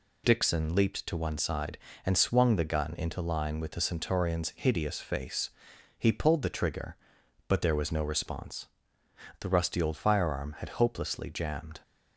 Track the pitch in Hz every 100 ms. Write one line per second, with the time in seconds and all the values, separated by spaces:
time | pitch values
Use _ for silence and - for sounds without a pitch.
0 | _ _ 123 117 - 82 78 87 101 -
1 | - 82 80 76 - 76 76 - - -
2 | - 95 - 120 127 98 80 76 76 -
3 | 82 - 85 80 78 78 80 - - 85
4 | - 92 85 82 80 - 131 101 76 -
5 | - 78 65 - - _ - - - _
6 | 117 110 151 165 117 - 82 - - -
7 | _ _ _ _ _ 95 85 76 76 80
8 | 76 76 - 69 - - - _ _ _
9 | _ _ - - 92 90 85 87 80 78
10 | 107 104 85 69 71 73 87 - 120 -
11 | 76 - 76 - 78 73 76 - _ _
12 | _